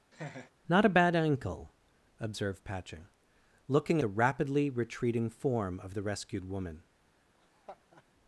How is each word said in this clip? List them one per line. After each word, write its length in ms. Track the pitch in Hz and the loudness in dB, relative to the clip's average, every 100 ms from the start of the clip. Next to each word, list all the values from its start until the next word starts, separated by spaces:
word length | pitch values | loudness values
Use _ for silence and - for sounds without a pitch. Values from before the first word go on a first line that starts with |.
| _ - 147 131 - _ - | _ -14 -14 -12 -20 _ 2
"Not 180 | 175 220 | 6 6
a 40 | |
bad 240 | 175 175 | 6 6
ankle," 640 | 170 160 135 95 - 78 _ _ _ _ _ | 4 2 2 0 -8 -12 _ _ _ _ _
observed 460 | 113 104 101 92 | -10 -4 -4 -4
Patching, 440 | - 95 - 78 95 _ _ _ _ _ - | -8 -10 -10 -16 -18 _ _ _ _ _ 0
looking 340 | 139 - 165 | 0 2 2
the 80 | 117 | 2
rapidly 640 | 98 120 139 143 143 143 | 2 2 2 0 0 0
retreating 600 | 120 113 - 123 117 113 | -2 -4 -2 -2 0 -2
form 480 | - 143 120 95 92 | -2 -2 0 -2 -6
of 160 | 98 | -8
the 80 | 101 | -6
rescued 440 | 101 101 - 101 90 | -4 -6 -6 -8 -6
woman. 360 | 95 87 78 _ _ _ _ _ _ _ _ - - _ 170 _ _ | -6 -6 -10 _ _ _ _ _ _ _ _ -20 -20 _ -20 _ _